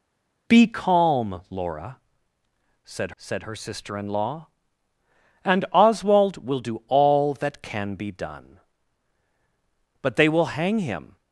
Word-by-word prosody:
"Be 235 Hz, -1 st, +9 dB
calm, 155 Hz, -, +1 dB
Laura," 90 Hz, -5 st, -9 dB, 0.9 s
said -, -, -8 dB
said -, -, -8 dB
her -, -, -12 dB
sister 100 Hz, -1 st, -10 dB
in 100 Hz, 0 st, -9 dB
law, 110 Hz, +11 st, -5 dB, 1.0 s
"and 185 Hz, 0 st, +2 dB
Oswald 200 Hz, 0 st, +5 dB
will 135 Hz, 0 st, -5 dB
do 115 Hz, -1 st, -9 dB
all 145 Hz, +2 st, +3 dB
that 145 Hz, +3 st, -7 dB
can 100 Hz, -2 st, -7 dB
be 105 Hz, 0 st, -9 dB
done." 70 Hz, -7 st, -14 dB, 1.4 s
"But -, -, -2 dB
they 155 Hz, -1 st, +6 dB
will 165 Hz, +1 st, 0 dB
hang 185 Hz, +8 st, -1 dB
him." 100 Hz, -, -7 dB
145 Hz, 120 wpm, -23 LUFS, -, 1.4 s, Be